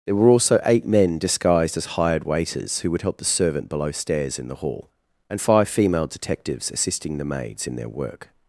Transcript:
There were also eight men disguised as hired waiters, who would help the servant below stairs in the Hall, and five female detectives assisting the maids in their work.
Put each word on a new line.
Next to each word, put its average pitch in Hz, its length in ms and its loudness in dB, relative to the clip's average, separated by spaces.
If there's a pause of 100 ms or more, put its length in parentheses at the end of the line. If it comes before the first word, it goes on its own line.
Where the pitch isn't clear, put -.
There 101 100 -2
were 110 140 8
also 120 360 6
eight 117 200 2
men 95 340 4
disguised 85 580 2
as 80 80 -4 (120)
hired 82 260 0
waiters, - 560 -4
who 90 120 -2
would 85 120 -2
help 95 140 -4
the - 80 -14
servant 76 440 0
below 73 220 -4
stairs 71 480 -4
in 64 80 -10
the 65 80 -10
Hall, - 340 -8 (400)
and 104 120 -6
five 107 280 6
female 90 400 2
detectives - 640 -6
assisting - 460 -4
the 71 80 -4
maids 64 420 -6
in 64 80 -6
their 57 140 -8
work. 62 400 -8 (200)